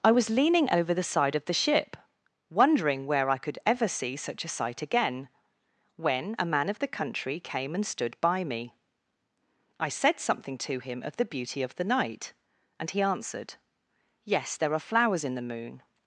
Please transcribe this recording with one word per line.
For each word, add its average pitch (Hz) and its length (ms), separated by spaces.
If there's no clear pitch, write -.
I 220 80
was 233 200
leaning 302 400
over 170 240
the 175 100
side 143 320
of 147 80
the 180 100
ship, - 400
wondering 165 560
where 139 220
I 135 80
could 139 300
ever 240 200
see 131 300
such - 300
a 160 40
sight 120 300
again, 139 480
when 160 400
a 180 80
man 156 240
of 208 80
the 277 80
country 143 540
came 135 340
and 202 100
stood 117 380
by 180 220
me. 120 320
I 156 80
said 285 320
something - 380
to 131 200
him 123 240
of - 140
the 196 100
beauty 131 380
of 127 100
the 180 100
night, 196 480
and 160 140
he 196 100
answered, 180 540
"Yes, 180 320
there 151 160
are 156 160
flowers 220 360
in 127 100
the 123 160
moon." 120 320